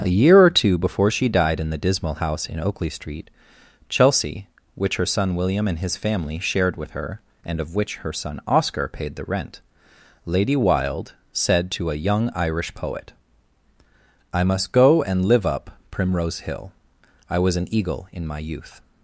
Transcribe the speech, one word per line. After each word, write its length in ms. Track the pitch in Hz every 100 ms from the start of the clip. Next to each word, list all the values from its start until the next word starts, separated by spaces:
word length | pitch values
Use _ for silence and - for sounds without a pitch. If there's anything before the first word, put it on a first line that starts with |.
A 60 | 98
year 320 | 92 143 196
or 80 | 180
two 300 | 180 101 87
before 320 | 90 - 101
she 180 | - 127
died 300 | 98 80 80
in 100 | 80
the 80 | 76
dismal 380 | 90 95 80
house 320 | 73 78 78 -
in 120 | 82
Oakley 300 | 87 - 82
Street, 400 | - - 76 - _ _ _ _ _ _
Chelsea, 600 | - 131 131 76 - 101 _ _
which 220 | - 98
her 100 | -
son 300 | 90 - 95
William 320 | 87 92 101 104
and 100 | 82
his 180 | 92
family 440 | - 107 104 76 80
shared 360 | - 98 92
with 160 | 80 76
her, 300 | 73 76 98 _ _
and 140 | - 82
of 160 | 78
which 220 | 92 104 -
her 140 | 80
son 300 | - 76 76 -
Oscar 400 | 139 - - 71
paid 280 | - 76
the 100 | 78
rent, 360 | - 95 - - _ _ _ _ _ _
Lady 300 | - 87 107
Wilde 580 | 143 101 73 69 73 - _ _
said 360 | - - 90 90
to 200 | - 82
a 100 | 76
young 300 | 90 104 117
Irish 400 | - 85 80 -
poet:" 380 | - 73 - - _ _ _ _ _ _ _ _ _ _ _ _
I 100 | 87
must 280 | 92 95 -
go 320 | 123 135 165
and 240 | - 92 92
live 180 | 117
up 260 | 90 67 - - _
Primrose 500 | - 92 90 85 -
Hill; 320 | - 73 - _ _ _ _ _ _
I 100 | 87
was 200 | 92 87
an 100 | 90
eagle 380 | 110 87 71 -
in 160 | 92 82
my 120 | 76
youth." 420 | 78 73 - - _ _